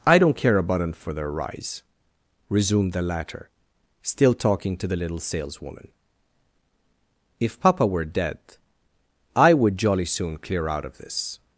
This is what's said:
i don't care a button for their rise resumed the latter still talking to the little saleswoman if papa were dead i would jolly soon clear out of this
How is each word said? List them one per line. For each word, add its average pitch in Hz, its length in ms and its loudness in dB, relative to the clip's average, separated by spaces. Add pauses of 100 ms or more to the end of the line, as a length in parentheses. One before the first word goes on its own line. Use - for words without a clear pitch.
i 165 120 6
don't 175 180 4
care 113 220 2
a 95 60 2
button 87 300 -2
for - 200 -10
their 76 180 -4
rise - 520 -8 (680)
resumed 101 440 2
the 90 80 -4
latter 85 480 -6 (520)
still - 320 2
talking 98 440 0
to 92 100 -6
the 92 100 -2
little 85 240 -4
saleswoman 73 680 -10 (1500)
if 117 200 -4
papa 180 260 2
were 90 200 -2
dead 82 340 -4 (960)
i 160 180 8
would 110 240 2
jolly 95 280 0
soon 82 320 -6
clear 85 300 -4
out 76 180 -4
of - 120 -14
this - 420 -12 (180)